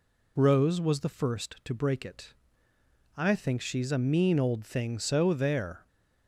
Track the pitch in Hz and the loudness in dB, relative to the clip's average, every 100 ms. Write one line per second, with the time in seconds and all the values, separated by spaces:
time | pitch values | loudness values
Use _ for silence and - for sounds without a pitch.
0 | _ _ _ - 139 139 147 175 160 147 | _ _ _ 2 6 6 4 2 0 0
1 | 143 - 131 117 - - - 120 143 131 | -4 -4 -4 -4 -10 -14 -10 -4 -2 -2
2 | 95 - - _ _ _ _ _ _ _ | -8 -16 -20 _ _ _ _ _ _ _
3 | _ - 170 208 - 123 - 131 127 139 | _ -4 0 0 0 -2 -2 -4 -2 0
4 | 127 160 185 160 127 117 110 123 117 113 | 2 2 4 2 2 -2 -4 -6 -4 -6
5 | - 143 180 147 139 147 90 85 _ _ | -2 0 2 0 0 -2 -4 -10 _ _
6 | _ _ | _ _